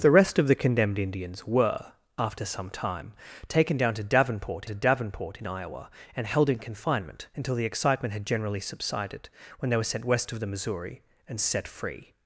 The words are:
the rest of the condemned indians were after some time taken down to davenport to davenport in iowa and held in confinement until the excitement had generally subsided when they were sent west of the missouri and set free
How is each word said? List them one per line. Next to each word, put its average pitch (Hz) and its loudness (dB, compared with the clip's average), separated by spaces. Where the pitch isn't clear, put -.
the 156 8
rest 185 8
of 147 4
the 135 8
condemned 113 2
indians 95 -4
were 113 0
after 113 -4
some - -6
time 98 -6
taken 160 2
down 120 2
to 107 -6
davenport 110 2
to 107 -8
davenport 107 0
in 107 -10
iowa 92 -8
and 117 -4
held 147 2
in 123 0
confinement 110 -4
until 131 -2
the 117 0
excitement 123 0
had 104 -6
generally 107 -2
subsided - -8
when 135 -2
they 117 2
were 113 2
sent 117 -4
west 120 2
of 113 -6
the 110 -4
missouri 98 -6
and 113 -8
set - -2
free - -10